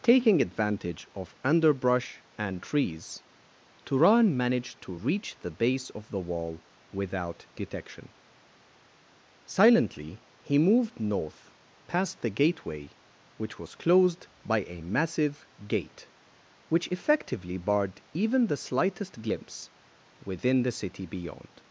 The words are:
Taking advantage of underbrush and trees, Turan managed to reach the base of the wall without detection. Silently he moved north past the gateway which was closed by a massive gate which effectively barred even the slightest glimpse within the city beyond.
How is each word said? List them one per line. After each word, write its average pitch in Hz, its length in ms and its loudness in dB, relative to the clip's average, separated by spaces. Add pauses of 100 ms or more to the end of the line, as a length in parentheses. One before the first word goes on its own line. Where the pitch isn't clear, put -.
Taking 233 380 6
advantage 101 720 -2
of 95 300 -10
underbrush 135 800 2 (120)
and 95 280 -4
trees, 95 580 -4 (640)
Turan 185 500 4
managed 123 460 -2
to 92 140 -8
reach 127 460 -4
the 87 120 -6
base 127 380 -2
of - 200 -12
the 98 120 -4
wall 82 420 -6 (260)
without 92 640 -4
detection. - 580 -8 (1300)
Silently 120 760 2 (160)
he 143 180 0
moved 208 440 2
north 98 500 -4 (340)
past 185 360 -4
the 117 80 -2
gateway 98 640 -2 (440)
which 107 240 -8
was 85 160 -12
closed 180 520 2 (180)
by 107 180 0
a 87 160 -10
massive 143 680 -2 (200)
gate - 420 -4 (600)
which 165 200 0
effectively 110 680 -2
barred 98 440 0 (120)
even 220 340 0
the 151 100 0
slightest 175 680 -2
glimpse - 480 -6 (500)
within 123 400 0
the 123 100 0
city 95 360 -8
beyond. - 640 -10